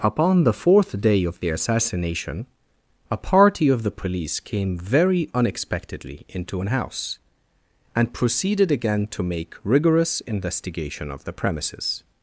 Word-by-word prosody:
Upon 170 +11 +3
the - - +5
fourth 185 - +4
day 100 -3 +3
of 85 0 -4
the 85 - -2
assassination, 90 -2 -1 0.6
a - - -1
party 195 -5 +5
of 130 -4 +2
the 105 - -1
police 90 -4 -4
came 95 -5 -4
very 155 - +2
unexpectedly 75 - -3
into 90 0 -6
an 95 - -3
house, 130 +3 -3 0.8
and 120 0 +2
proceeded 190 - +2
again 105 -6 0
to 105 -2 -6
make 85 -2 -5
rigorous 160 +8 +3
investigation 90 - -5
of 70 - -12
the - - -7
premises. - - -3
105 Hz, 135 wpm, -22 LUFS, -, 0.8 s, the